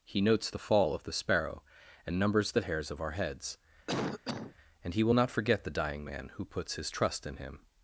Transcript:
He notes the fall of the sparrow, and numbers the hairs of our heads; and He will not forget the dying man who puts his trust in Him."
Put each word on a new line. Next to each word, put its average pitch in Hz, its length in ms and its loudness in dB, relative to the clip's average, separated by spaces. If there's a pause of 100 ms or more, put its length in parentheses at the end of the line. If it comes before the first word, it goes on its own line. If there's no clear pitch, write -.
He - 180 -2
notes 107 280 4
the - 100 -6
fall 95 340 4
of - 100 -6
the 80 100 -8
sparrow, 76 500 0 (420)
and 87 140 0
numbers 104 320 4
the 107 120 2
hairs 80 280 -2
of 73 100 -6
our 78 100 -2
heads; 78 460 -4 (1300)
and 85 100 -4
He 110 100 4
will 117 100 6
not 123 180 4
forget 110 340 0
the 78 60 -4
dying 73 340 -2
man 73 300 -8
who 95 100 -6
puts - 300 -6
his - 160 -6
trust - 360 -2
in 71 100 -8
Him." 67 280 -12 (180)